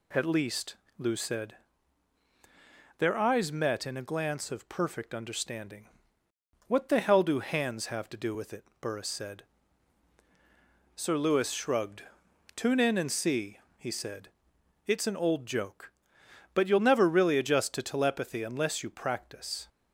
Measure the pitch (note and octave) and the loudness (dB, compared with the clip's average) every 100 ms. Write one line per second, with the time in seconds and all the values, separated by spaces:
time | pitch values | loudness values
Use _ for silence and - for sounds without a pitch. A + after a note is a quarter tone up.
0 | _ C#3 D#3 D#3+ C3 - - - _ - | _ 0 2 0 0 -4 -8 -16 _ -4
1 | A#2+ A2+ - A2+ A2 - _ _ _ _ | -2 -2 -4 -6 -6 -14 _ _ _ _
2 | _ _ _ _ _ _ - - - _ | _ _ _ _ _ _ -20 -20 -20 _
3 | D#3+ G#3+ A3 B3+ D#3+ D#3 D#3 A2+ C3+ C3 | 0 2 2 2 0 0 0 0 -4 -8
4 | B2+ D#3+ D#3 D3 - A#2+ - - E3+ - | -6 -4 -4 -4 -8 -10 -8 -4 -2 -4
5 | - A2+ A2+ A2+ - A#2 G#2 G#2 G#2+ _ | -8 -10 -8 -8 -8 -8 -12 -16 -20 _
6 | _ _ _ _ _ _ _ C4 - C4+ | _ _ _ _ _ _ _ 0 2 2
7 | G3+ G3 E3+ C#3 - D#3+ C3+ A2+ - A2+ | 6 6 6 0 0 -2 -2 -4 -6 -6
8 | G#2+ A#2 A2+ G#2+ G#2 G#2 _ _ A#2+ G#2+ | -8 -6 -4 -4 -8 -14 _ _ -8 -6
9 | G2 - G#2 G2+ - _ _ _ _ _ | -8 -8 -10 -14 -20 _ _ _ _ _
10 | _ _ _ _ _ _ _ _ _ - | _ _ _ _ _ _ _ _ _ -8
11 | - D#3 D#3 C#3+ A#2+ - - A#2+ G2+ G2+ | -2 0 4 4 2 -4 0 -2 -2 -10
12 | - _ _ _ - - A#3 B3+ A#3+ G#3 | -20 _ _ _ -18 -2 0 4 2 2
13 | D3+ - E3+ C3 G2+ G#2+ _ _ B2 - | -2 0 0 0 -2 -14 _ _ -8 -6
14 | A2 G2 G2 _ _ _ _ _ - A3 | -8 -12 -16 _ _ _ _ _ -4 -2
15 | A3 F#3+ E3+ D#3+ A#2 A#2+ G2 _ - _ | -2 0 0 0 -2 -4 -4 _ -20 _
16 | _ _ - - - - F#3+ G3 A#3 B3+ | _ _ -20 -20 -2 0 4 4 6 6
17 | F3 E3+ F3+ C#3 C3 C#3+ - - - C#3 | 6 6 6 4 4 2 2 -6 -4 0
18 | C#3 C3+ C3 A#2 A2 B2+ D#3 - G#2 - | 0 0 -8 -6 -6 -4 -2 -4 -8 -6
19 | C3+ B2 - - - - - _ _ | -4 -4 -8 -16 -10 -10 -12 _ _